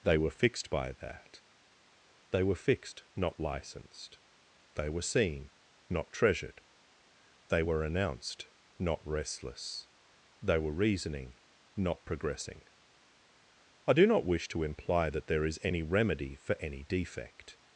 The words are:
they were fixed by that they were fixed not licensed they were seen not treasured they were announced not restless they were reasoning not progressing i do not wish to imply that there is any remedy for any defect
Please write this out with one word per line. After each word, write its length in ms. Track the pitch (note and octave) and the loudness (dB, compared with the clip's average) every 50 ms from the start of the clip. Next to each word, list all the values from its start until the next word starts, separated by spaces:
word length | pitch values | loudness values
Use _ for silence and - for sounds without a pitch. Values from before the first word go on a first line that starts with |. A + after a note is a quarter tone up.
| - | 4
they 140 | - E2 | 4 4
were 140 | D#2 D#2 D#2 | 4 4 0
fixed 400 | - - - A#2 - - - - | 2 2 2 2 2 0 -6 -4
by 240 | - D2 C2 C2 C2 | -4 -4 -4 -6 -8
that 480 | - - - - - - - - - _ _ _ _ _ _ _ _ _ _ _ _ _ _ _ _ _ _ | -10 -12 -14 -14 -16 -20 -20 -20 -20 _ _ _ _ _ _ _ _ _ _ _ _ _ _ _ _ _ _
they 120 | - F#2+ F#2 | 0 2 4
were 120 | G2 F#2 | 2 2
fixed 480 | - - - B2 - - - - - - _ _ | 2 2 2 2 2 0 -16 -16 -16 -20 _ _
not 240 | G2 F2+ E2 - - | -2 -2 -2 -2 -2
licensed 800 | D#2 D2+ C#2+ C#2+ - - - - - - - - - - - - _ _ _ _ _ _ _ _ _ _ _ | -4 -4 -4 -4 -8 -12 -16 -16 -16 -18 -20 -20 -20 -20 -20 -20 _ _ _ _ _ _ _ _ _ _ _
they 120 | - D2+ | -4 -4
were 140 | D2+ D#2+ E2+ | -2 -2 -2
seen 500 | E2+ - - C3 A2 E2+ D2+ C#2 C#2 - _ _ _ _ _ _ _ _ | -4 0 2 2 2 2 0 -4 -10 -14 _ _ _ _ _ _ _ _
not 220 | F2+ E2 D2 - | -2 -2 -2 -4
treasured 500 | - - B2 G#2+ E2+ - - - - - _ _ _ _ _ _ _ _ _ _ _ _ _ _ _ _ _ _ | 0 4 6 6 6 4 -4 -10 -14 -20 _ _ _ _ _ _ _ _ _ _ _ _ _ _ _ _ _ _
they 140 | F#2 E2+ | 0 2
were 220 | E2 E2+ D#2+ D#2 | 2 2 0 0
announced 680 | D#2 D#2 D#2+ F#2 G2+ F2 C2 A#1 - - - - - - _ _ _ _ _ - | 0 0 0 0 0 -2 -2 -6 -10 -12 -12 -12 -14 -18 _ _ _ _ _ -4
not 220 | F#2 E2+ D#2 - - | -2 -2 -2 -2 -4
restless 840 | D2+ D2+ D2+ C#2+ - - - - B1+ A#1+ - - - - - - _ _ _ _ _ _ _ _ _ _ _ | -4 -4 -4 -4 -4 -8 -10 -10 -12 -10 -10 -12 -10 -12 -12 -14 _ _ _ _ _ _ _ _ _ _ _
they 160 | - G2 E2+ D#2+ | 0 2 2 2
were 140 | D#2 D2+ | 2 -2
reasoning 680 | D2+ E2 G#2 A2 G2+ F2+ - E2+ D2+ C#2 C2 B1+ - _ _ _ _ _ _ _ _ | 0 2 2 2 2 0 -2 -6 -6 -6 -8 -12 -16 _ _ _ _ _ _ _ _
not 300 | G#2 F#2+ F2 D#2+ - _ | -2 0 0 0 -2 _
progressing 600 | - E2+ D2+ - D2+ C#2 - - - - - - _ _ _ _ _ _ _ _ _ _ _ _ _ _ _ _ _ _ _ _ _ _ _ _ | -8 -6 -4 -2 -4 -4 -4 -8 -12 -12 -16 -20 _ _ _ _ _ _ _ _ _ _ _ _ _ _ _ _ _ _ _ _ _ _ _ _
i 60 | - | 2
do 120 | B2+ D#3 F#3+ | 6 6 8
not 200 | A3 A3+ F#3+ - | 6 6 2 2
wish 240 | F2+ F2 E2 - - | 2 0 0 0 -4
to 140 | - E2+ | -2 -2
imply 460 | D#2+ D2+ D2 - - - F2 F2 E2 D2+ | -2 -2 -4 -6 -2 2 2 4 4 2
that 180 | C#2+ D#2 - - | 0 -4 -2 0
there 160 | E2 D#2 D#2 | 0 2 2
is 140 | D#2+ D#2 - | 0 -2 -2
any 180 | - F#2+ F2+ E2+ | -2 -2 0 -2
remedy 540 | D#2+ D#2 F2+ G2+ A2+ G#2 D#2 C2+ C#2 C2+ C#2 | -2 2 2 2 4 2 0 -2 -4 -8 -8
for 220 | - - - G#2+ | -10 -4 -4 -4
any 260 | - - D#2 C#2 C2+ | -2 -2 -8 -8 -10
defect 720 | C#2 - F#2 F#2 F2 - - - A#1 - _ - - - - _ _ _ _ | -6 -2 -2 -2 -2 -4 -8 -12 -12 -12 _ -20 -20 -20 -20 _ _ _ _